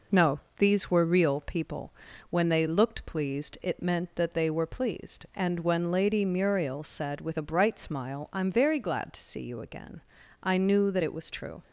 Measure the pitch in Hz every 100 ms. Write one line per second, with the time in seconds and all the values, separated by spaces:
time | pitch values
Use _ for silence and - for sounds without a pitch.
0 | _ 190 160 143 _ - 202 202 - 175
1 | 165 180 160 143 - 170 156 147 - -
2 | - - - 175 170 160 160 170 226 -
3 | - 160 139 139 151 - 185 - 180 175
4 | 175 - 170 165 160 156 160 - 254 -
5 | - - - - 180 175 170 170 170 180
6 | 202 214 196 180 196 202 143 139 156 -
7 | 147 147 156 160 147 165 214 - - 143
8 | 127 139 - 185 185 226 285 311 202 127
9 | - - - - 120 117 - - - 160
10 | _ - - - 190 185 190 202 202 185
11 | 165 160 - - 143 - -